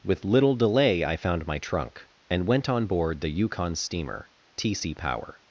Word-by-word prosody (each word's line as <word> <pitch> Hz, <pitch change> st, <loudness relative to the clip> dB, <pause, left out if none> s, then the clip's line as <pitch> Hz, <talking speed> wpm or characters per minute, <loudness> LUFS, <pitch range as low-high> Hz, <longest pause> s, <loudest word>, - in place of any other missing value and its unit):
With -, -, -1 dB
little 130 Hz, +6 st, +5 dB
delay 115 Hz, -, +4 dB
I 80 Hz, +2 st, 0 dB
found 85 Hz, -1 st, -2 dB
my 75 Hz, -2 st, -3 dB
trunk -, -, -5 dB, 0.2 s
and 90 Hz, 0 st, 0 dB
went 130 Hz, +3 st, +3 dB
on 120 Hz, -4 st, +1 dB
board 80 Hz, -5 st, -1 dB
the 80 Hz, -, -2 dB
Yukon 90 Hz, -1 st, -2 dB
steamer 80 Hz, -4 st, -5 dB, 0.3 s
T 110 Hz, -2 st, -1 dB
C 85 Hz, -5 st, -4 dB
Power. -, -, -5 dB
90 Hz, 185 wpm, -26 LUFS, 80-115 Hz, 0.3 s, little